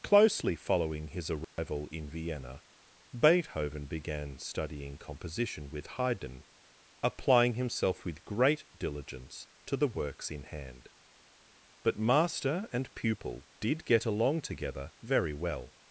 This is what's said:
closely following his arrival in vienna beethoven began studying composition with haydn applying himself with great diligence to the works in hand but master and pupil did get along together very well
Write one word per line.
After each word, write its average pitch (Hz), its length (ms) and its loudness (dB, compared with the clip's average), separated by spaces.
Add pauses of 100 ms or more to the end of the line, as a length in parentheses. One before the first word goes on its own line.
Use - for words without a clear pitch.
closely 202 520 6
following 78 540 0
his 80 200 -6
arrival 76 600 -2
in 78 180 -8
vienna 73 540 -6 (540)
beethoven 80 680 2
began 73 540 -6
studying 71 580 -6
composition 78 720 -6
with 73 180 -8
haydn 95 580 -4 (580)
applying 123 520 4
himself 117 500 0
with 80 200 -6
great 131 400 2 (120)
diligence 71 720 -6 (180)
to 139 120 -2
the 139 100 2
works 76 440 -4
in 71 120 -6
hand 65 480 -12 (920)
but 104 160 2
master 147 720 2
and 131 220 -2
pupil 67 500 -2 (160)
did 143 240 0
get 113 200 4
along 120 360 2
together 71 520 -6 (100)
very 110 300 2
well 73 400 -4 (180)